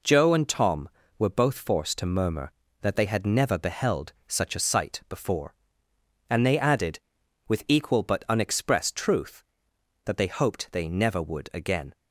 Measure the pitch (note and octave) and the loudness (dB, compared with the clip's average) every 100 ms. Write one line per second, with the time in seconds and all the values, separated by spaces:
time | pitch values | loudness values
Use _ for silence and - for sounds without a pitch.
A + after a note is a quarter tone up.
0 | - C#3+ D#3+ E3 D3 - G#2+ D#2 C#2+ _ | 6 6 6 4 0 2 2 2 -6 _
1 | _ _ G#2 - B2+ - - F2+ D2 - | _ _ 0 4 2 0 -2 -2 0 -4
2 | F2+ F#2 F#2 D#2+ C#2 _ _ _ G2+ - | -2 0 0 -2 -8 _ _ _ -2 0
3 | G2+ G#2+ G2+ A2+ C#3 F2+ F2+ - B2+ D#2+ | 0 0 2 2 2 0 -4 -2 -2 -2
4 | D#2 _ _ - F#2+ E2+ - G#2+ D#2 - | -6 _ _ -4 -4 -4 0 0 -2 -12
5 | _ F2 - F2 C#2+ _ _ _ _ _ | _ -10 -4 -4 -4 _ _ _ _ _
6 | _ _ _ A#2 B2 C#3+ C#3+ C#3+ E2+ - | _ _ _ 2 4 2 2 2 0 -6
7 | _ _ _ _ - A2 - D3 - A#2+ | _ _ _ _ -4 -4 2 2 4 -2
8 | F#2+ G2+ - A2+ G#2 - - A2 - - | 0 -2 0 -2 0 -4 0 0 0 -4
9 | - D#3+ - - _ _ _ _ _ _ | 0 0 -2 -16 _ _ _ _ _ _
10 | - G2+ F#2+ - C3 - - F2+ D#2+ F#2 | -6 -2 -2 0 -2 -2 -8 -6 -4 0
11 | A2+ F#2 D#2 D2+ - F2 D#2 F2 C#2 _ | 0 0 -4 -6 -6 -8 -4 -4 -6 _
12 | _ | _